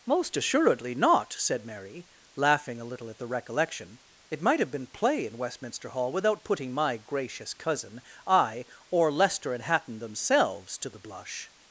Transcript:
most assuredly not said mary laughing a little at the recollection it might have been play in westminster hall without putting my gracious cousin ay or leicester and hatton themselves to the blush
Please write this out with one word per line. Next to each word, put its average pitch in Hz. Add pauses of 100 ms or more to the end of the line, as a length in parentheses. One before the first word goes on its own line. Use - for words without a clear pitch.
most 320
assuredly 135
not 170
said 123
mary 110 (260)
laughing 139
a 117
little 120
at 107
the 123
recollection 120 (320)
it 143
might 269
have 156
been 131
play 233
in 107
westminster 120
hall 127
without 190
putting 139
my 135
gracious 113
cousin 120 (240)
ay 123 (240)
or 170
leicester 151
and 120
hatton 131
themselves 107
to 131
the 110
blush 95 (180)